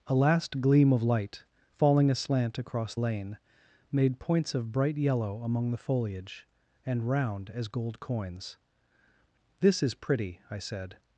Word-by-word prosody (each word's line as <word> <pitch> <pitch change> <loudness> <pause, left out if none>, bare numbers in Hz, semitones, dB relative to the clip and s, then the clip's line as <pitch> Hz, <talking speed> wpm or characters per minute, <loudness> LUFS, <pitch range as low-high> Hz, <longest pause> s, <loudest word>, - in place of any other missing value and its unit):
A 135 - +1
last 145 0 +3
gleam 140 +1 +7
of 125 -3 +3
light, 115 -4 -1 0.3
falling 145 -1 +5
aslant 125 -2 0
across 115 -3 -5
lane, 110 -3 -4 0.5
made 135 -2 +2
points 165 -3 0
of 115 -5 -3
bright 140 +4 0
yellow 120 -7 -1
among 120 +1 -1
the 120 - -3
foliage, 105 -8 -4 0.4
and 120 -2 -2
round 110 -8 -2
as 120 -1 -6
gold 115 0 -6
coins. 95 -8 -7 1.0
"This 185 -3 +5
is 130 -6 +1
pretty," 100 -10 -3
I 105 - -7
said. 95 -2 -9
120 Hz, 145 wpm, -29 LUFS, 110-135 Hz, 1.0 s, gleam